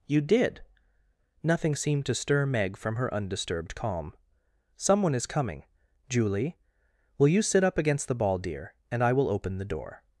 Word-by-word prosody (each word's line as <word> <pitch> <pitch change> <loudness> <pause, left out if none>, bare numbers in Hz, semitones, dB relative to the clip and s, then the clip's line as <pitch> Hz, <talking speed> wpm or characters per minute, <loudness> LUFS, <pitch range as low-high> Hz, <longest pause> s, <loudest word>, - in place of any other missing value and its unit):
"You 150 +1 +3
did." 215 +12 +2 0.8
Nothing 165 -1 +2
seemed 145 0 0
to 125 -4 0
stir 145 +4 +2
Meg 105 -7 -1
from 110 +2 -4
her 125 +1 -2
undisturbed 95 -4 -4
calm. - - -5 0.6
"Someone 195 -7 +3
is 120 -1 -1
coming. 115 - -4 0.5
Julie, 120 - 0 0.6
will 140 - +7
you 185 +9 +5
sit 200 -3 +4
up 185 -1 +2
against 150 -3 +1
the 130 - -1
ball, 100 -5 +1
dear, 90 0 -8 0.2
and 120 0 0
I 120 +1 +5
will 135 +1 +3
open 95 -2 -3
the 95 - -6
door." 90 -6 -9
130 Hz, 170 wpm, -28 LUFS, 100-150 Hz, 0.8 s, will